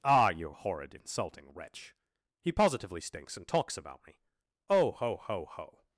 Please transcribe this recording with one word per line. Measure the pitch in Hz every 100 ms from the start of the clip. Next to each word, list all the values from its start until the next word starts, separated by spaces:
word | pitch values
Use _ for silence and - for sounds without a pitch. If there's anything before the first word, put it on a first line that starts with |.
"Ah, | 139 139 107
you | 82 80
horrid, | 76 104 80 71
insulting | - - - 90 - 69
wretch! | 71 76 - - _ _ _ _ _
He | 170
positively | - 196 127 92 85
stinks | - - 69 -
and | -
talks | 165 - -
about | 76 67 -
me." | _ _ _ _ _ _
"Oh | 196 135
ho | - 120 98
ho | - 101 78
ho! | - 78 _ _